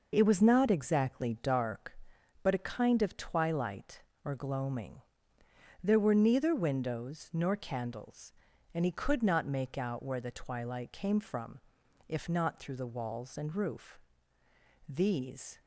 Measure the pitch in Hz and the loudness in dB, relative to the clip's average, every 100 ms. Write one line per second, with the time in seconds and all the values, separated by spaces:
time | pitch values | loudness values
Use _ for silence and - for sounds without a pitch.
0 | _ 208 214 185 220 247 269 175 - 151 | _ 4 4 6 6 6 4 2 2 0
1 | 135 - 123 113 139 127 113 - - - | 0 -2 -4 -2 0 0 0 -6 -14 -16
2 | - - _ _ 190 190 - - 240 240 | -18 -20 _ _ 0 0 -4 0 2 4
3 | 202 - - 165 160 156 113 101 - - | 2 -2 -4 0 0 0 -2 -6 -14 -20
4 | _ _ 143 135 139 135 135 127 85 139 | _ _ -8 -6 -4 -2 -2 -4 -8 -16
5 | _ _ _ _ _ _ - - 180 220 | _ _ _ _ _ _ -20 -6 2 4
6 | 208 208 220 254 311 302 165 135 127 117 | 6 6 6 4 2 2 0 0 -2 -4
7 | 123 151 - 165 175 202 - 135 120 113 | -6 -12 -6 -2 0 -2 -4 -4 -4 -8
8 | 110 - - _ _ _ _ 170 175 - | -14 -18 -20 _ _ _ _ 0 0 0
9 | - 285 220 165 - 139 131 - 123 120 | 0 2 4 2 0 -4 -4 -4 -6 -6
10 | 135 127 120 - - 120 120 123 120 - | -4 -4 -6 -10 -8 -6 -4 -6 -8 -6
11 | 196 208 208 120 113 139 _ _ _ _ | 0 0 -2 -8 -8 -16 _ _ _ _
12 | - 160 - 170 165 - - 127 123 120 | -8 -6 -2 -2 -2 -4 -12 -8 -8 -6
13 | 113 117 127 - 151 180 190 82 - - | -6 -6 -10 -8 -6 -4 -4 -6 -14 -20
14 | _ _ _ _ _ _ _ _ - 135 | _ _ _ _ _ _ _ _ -12 0
15 | 202 165 131 127 - - | 0 0 -4 -12 -16 -18